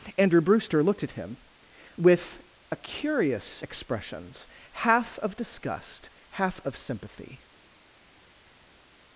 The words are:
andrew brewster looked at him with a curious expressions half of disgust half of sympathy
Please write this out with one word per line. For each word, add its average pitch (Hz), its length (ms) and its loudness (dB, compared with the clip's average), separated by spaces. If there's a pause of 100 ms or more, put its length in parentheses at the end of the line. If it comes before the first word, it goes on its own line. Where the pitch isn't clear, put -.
(180)
andrew 175 240 6
brewster 160 420 4
looked 196 200 2
at 147 80 -6
him 101 260 -10 (600)
with 175 440 4 (300)
a - 60 -4
curious 185 840 -2
expressions - 840 -8 (240)
half 226 460 2
of 196 180 -4
disgust - 720 -8 (200)
half 185 340 -2
of 135 120 -4
sympathy - 680 -10 (1700)